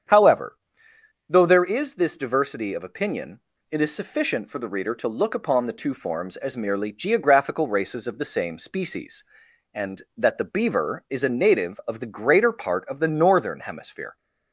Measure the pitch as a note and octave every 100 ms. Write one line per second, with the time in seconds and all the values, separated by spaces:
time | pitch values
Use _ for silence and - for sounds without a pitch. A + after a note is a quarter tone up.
0 | - G#3 G3 A2+ C2 _ _ _ _ _
1 | _ _ _ F3 E3+ F3+ F3+ A#3 D4 -
2 | D#3+ - B2+ C3+ C3+ A#2+ G#2 E2+ F2+ -
3 | G3+ A#2 C#2 G2+ _ _ _ D#3 D3+ -
4 | D3+ - D3+ B2 G2+ C#3+ A#2 G2 F#2+ A#2+
5 | A#2+ A2+ A3 A3+ - B2+ A#2+ - D3 C3
6 | F2+ E2 F#2 - C3+ B2 G2+ G2 G#2+ G#2
7 | F#3+ A3+ D3 C#3 - - C#3+ G2+ F#2+ A#2+
8 | A#2+ A#2 D3 A2 F2 E2 - F#3+ F3+ F2+
9 | - - _ _ _ _ _ G#2+ G2 F#2+
10 | - - A2+ - G#2 G3+ A3+ G#2 D#2 A#2+
11 | _ C3+ C3+ B2 G3+ D3 F2 G2 - A2+
12 | A#2 G2 A#2 F3 A#3 A3+ G2 F2+ - C#3
13 | D#3+ D#3 F3 F#3 G2+ D2 - D#2 - -
14 | B1+ _ _ _ _